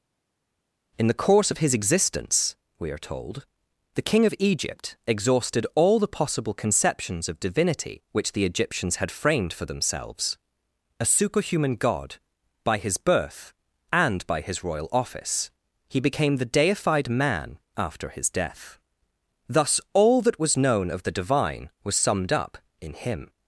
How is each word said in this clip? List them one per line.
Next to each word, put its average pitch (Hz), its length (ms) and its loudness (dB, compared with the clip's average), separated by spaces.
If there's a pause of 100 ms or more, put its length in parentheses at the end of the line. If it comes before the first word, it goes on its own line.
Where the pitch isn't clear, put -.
(960)
"In 113 100 4
the 117 120 2
course 196 300 6
of - 80 -4
his 143 160 2
existence," - 800 0 (220)
we 80 140 -6
are 73 120 -10
told, 104 420 -10 (500)
"the - 120 -2
king 220 180 4
of 208 160 4
Egypt - 580 -2 (100)
exhausted 113 680 0
all 196 260 4
the 202 140 -2
possible 113 400 -4
conceptions - 760 -2
of 85 120 -8
divinity 131 640 -2 (100)
which - 200 -2
the 101 120 0
Egyptians 90 520 -2
had 90 160 -4
framed 127 420 0
for - 120 -8
themselves. - 720 -6 (640)
A 117 60 0
superhuman 170 720 0
god 78 400 -2 (480)
by 110 140 2
his 104 200 -2
birth - 560 0 (380)
and 143 340 2
by 80 160 -2
his - 220 -6
royal 80 280 -4
office, - 600 -4 (360)
he 131 120 0
became 143 360 2
the 123 140 -2
deified 156 580 2
man 113 500 -2 (180)
after 82 320 -6
his - 220 -4
death. - 480 -6 (680)
Thus 143 340 0 (120)
all 233 300 6
that 226 160 2
was 156 180 0
known 110 340 2
of 92 120 -6
the 98 80 -2
divine 87 600 -2 (140)
was 101 120 -2
summed 95 360 0
up - 240 -4 (240)
in 76 140 -12
him." 98 360 -8 (160)